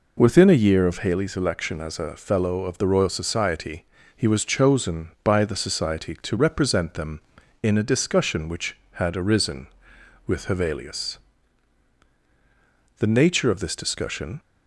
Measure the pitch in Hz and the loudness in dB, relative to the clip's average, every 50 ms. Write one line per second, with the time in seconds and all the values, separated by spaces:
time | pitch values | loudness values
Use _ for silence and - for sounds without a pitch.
0 | _ _ _ - 123 120 - 170 185 202 180 123 104 101 98 95 92 90 85 - | _ _ _ 4 4 6 8 8 8 8 8 6 6 6 6 6 4 2 0 -2
1 | - 95 87 92 98 95 - 95 92 87 82 - - - 92 78 80 78 - - | -2 -2 -2 -2 -4 -6 -4 -2 -2 -2 -4 -4 -8 -8 -8 -8 -10 -10 -8 -8
2 | 80 78 82 - - - 104 92 92 90 90 92 95 92 87 _ 104 92 95 95 | -10 -10 -10 -16 -4 -2 0 0 0 0 -2 -4 -4 -6 -4 _ 0 2 4 4
3 | 95 90 - - 95 - - 117 104 92 82 78 - 78 78 82 _ _ _ _ | 2 2 -2 -4 -6 -4 -2 0 0 0 -2 -4 -8 -10 -12 -12 _ _ _ _
4 | _ _ _ _ - 110 107 104 - - - - 135 135 139 127 - - 82 82 | _ _ _ _ 2 2 2 2 0 -4 0 2 4 4 4 2 0 -4 -6 -6
5 | 80 82 _ _ _ 110 104 104 107 101 98 - - 101 - - 92 80 80 80 | -8 -12 _ _ _ 2 2 2 2 0 -4 -8 -6 -6 -4 -4 -4 -4 -4 -6
6 | - - 80 - - - 117 107 139 160 - - 147 120 - 95 85 82 - - | -8 -12 -14 -12 -6 -6 -2 0 0 -2 0 0 -2 0 2 0 -2 -2 -6 -8
7 | 78 78 76 76 _ _ _ - _ _ _ _ - 107 104 107 107 127 135 - | -8 -8 -10 -14 _ _ _ -20 _ _ _ _ 0 0 2 2 2 0 0 -2
8 | - - - 190 - - - 87 78 80 85 - - - - _ _ _ _ - | -2 0 0 0 0 0 -6 -6 -6 -6 -8 -8 -8 -10 -10 _ _ _ _ -4
9 | 90 87 85 95 90 101 110 104 - - 76 64 65 - _ _ _ - - - | -4 -2 -2 -2 0 2 2 2 2 -2 -6 -12 -14 -18 _ _ _ -20 -20 -20
10 | - - _ _ _ - 95 82 - - 95 90 90 80 73 64 60 - - - | -20 -20 _ _ _ -4 -4 -4 -2 -4 -2 -2 -2 -2 -2 -6 -10 -12 -10 -10
11 | - - - - _ _ _ _ _ _ _ _ _ _ _ _ _ _ _ _ | -10 -10 -12 -14 _ _ _ _ _ _ _ _ _ _ _ _ _ _ _ _
12 | _ _ _ _ _ _ _ _ _ _ _ _ _ _ _ _ _ _ _ _ | _ _ _ _ _ _ _ _ _ _ _ _ _ _ _ _ _ _ _ _
13 | 117 107 110 120 147 180 175 - - 123 95 - 90 80 - - - - - - | 0 2 4 4 4 4 2 2 0 0 0 -2 -4 -8 -8 -8 -6 -8 -6 -6
14 | - - - - 73 76 107 156 _ _ _ _ _ | -8 -8 -8 -10 -10 -10 -12 -14 _ _ _ _ _